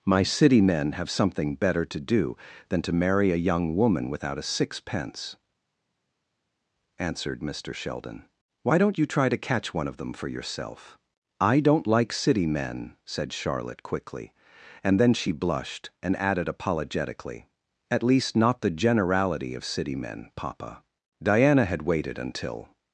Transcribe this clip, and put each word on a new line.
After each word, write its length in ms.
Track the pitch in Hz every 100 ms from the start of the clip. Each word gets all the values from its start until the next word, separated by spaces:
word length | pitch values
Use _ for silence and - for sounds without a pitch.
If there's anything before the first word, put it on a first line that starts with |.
"My 180 | - 95
City 380 | 95 - 156 123
men 320 | 95 80 73
have 180 | 80 87
something 460 | - 98 - 73 71
better 280 | 98 85
to 160 | 82 78
do 380 | 71 113 69 58 - - _
than 100 | 90
to 100 | 85
marry 400 | 85 90 98 101
a 140 | 85 87
young 300 | 87 85 82
woman 320 | 117 78 64
without 300 | 73 71 69
a 100 | -
sixpence," 880 | - 135 - - 87 60 - - - _ _ _ _ _ _ _ _ _ _ _ _ _ _ _ _
answered 460 | 90 78 - 62
Mister 300 | 73 - -
Sheldon. 500 | - - 62 60 55 - _ _ _
"Why 140 | 120 165
don't 200 | 208 196
you 80 | 147
try 220 | 156 131
to 180 | 120 -
catch 280 | 117 -
one 140 | 85 71
of 100 | 65
them 160 | 64
for 160 | 62 71
yourself?" 680 | 62 - - 57 57 - - _ _ _ _
"I 220 | 98 135
don't 260 | 147 156 104
like 280 | 113 117
City 320 | - - 110 82
men," 500 | 73 65 62 60 _
said 300 | - - 67
Charlotte 500 | - 85 64 60 58
quickly; 480 | - 76 - 65 55 _ _ - - -
and 160 | 98 98
then 160 | 120
she 200 | 117 -
blushed, 560 | 73 87 71 64 - - _
and 140 | 90 95
added 320 | 98 92 80
apologetically, 1000 | 73 - 80 73 85 65 - - 58 _ _ _ _ _
"at 100 | 123
least 360 | 120 131 - 113
not 240 | 113 123
the 100 | 104
generality 840 | 80 113 117 87 95 95 76 64
of 120 | 62 -
City 300 | - 73 67
men, 340 | 60 55 - -
papa." 480 | 71 - 57 - _ _ _ _ 90
Diana 400 | 107 139 139 95
had 160 | 85
waited 360 | 76 82 69 60
until 520 | 64 - 69 57 - _ _